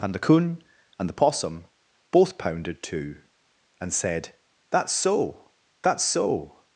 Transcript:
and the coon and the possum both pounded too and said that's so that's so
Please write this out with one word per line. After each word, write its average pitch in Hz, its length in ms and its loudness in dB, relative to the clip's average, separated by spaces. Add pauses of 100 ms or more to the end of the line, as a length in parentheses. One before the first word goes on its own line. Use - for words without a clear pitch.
and 98 140 -4
the 95 40 -4
coon 170 460 4 (360)
and 95 100 -2
the - 60 -8
possum 90 540 0 (420)
both 180 260 4
pounded 82 460 -6
too 73 400 -8 (580)
and 90 140 -6
said 85 400 -4 (360)
that's 170 220 0
so - 600 -2 (280)
that's - 240 0
so 147 560 -2 (160)